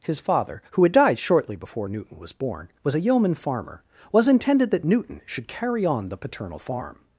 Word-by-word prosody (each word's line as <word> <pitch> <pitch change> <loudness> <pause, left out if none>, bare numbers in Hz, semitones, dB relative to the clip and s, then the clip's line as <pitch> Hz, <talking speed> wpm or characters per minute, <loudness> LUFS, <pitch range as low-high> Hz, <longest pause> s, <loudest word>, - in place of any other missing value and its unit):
His 160 -4 -1
father, 185 +2 -2
who 185 - +3
had 175 - +6
died 280 0 +6
shortly 165 - +1
before 105 +1 -9
Newton 105 0 -10
was - - -10
born, - - -8
was 145 -1 -1
a 155 - 0
yeoman 225 -6 +3
farmer, 140 -7 -7 0.3
was 225 +5 +6
intended 265 -1 +4
that 185 -6 0
Newton 210 +7 0
should 130 -4 -8
carry 235 -3 -3
on 125 - -1
the 95 0 -10
paternal - - -10
farm. - - -9
175 Hz, 200 wpm, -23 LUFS, -, 0.3 s, had